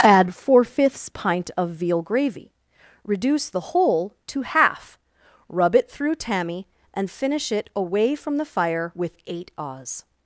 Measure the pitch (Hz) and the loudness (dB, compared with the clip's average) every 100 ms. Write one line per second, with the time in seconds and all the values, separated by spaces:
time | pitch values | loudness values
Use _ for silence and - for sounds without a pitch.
0 | 220 190 180 - - 254 240 - 277 - | 8 6 4 -2 4 6 6 2 2 2
1 | - - 196 175 175 - 175 160 175 170 | -16 -6 -2 -2 -4 -4 -4 -2 -2 -2
2 | 170 233 285 175 - _ _ _ - _ | 0 -2 -2 -4 -18 _ _ _ -20 _
3 | - 202 247 294 - 185 - 349 359 165 | -6 -2 0 0 -2 -6 -2 2 2 2
4 | 196 _ - 277 247 320 247 - - _ | -2 _ -10 -8 -2 2 2 0 -18 _
5 | _ _ _ _ _ 175 175 233 - - | _ _ _ _ _ 0 2 2 0 -6
6 | 294 320 - 196 170 175 196 _ _ - | -4 -4 -4 -4 -4 -8 -12 _ _ -8
7 | 196 - 269 294 - 208 - - 180 202 | -8 -4 -4 -4 -4 -6 -4 -6 -2 0
8 | 233 294 - 285 302 - 170 165 170 170 | 0 -2 -4 -4 -4 -2 -2 -2 -6 -6
9 | 175 _ - 175 180 - 147 131 - - | -8 _ -12 -12 -12 -12 -10 -12 -14 -16
10 | _ _ | _ _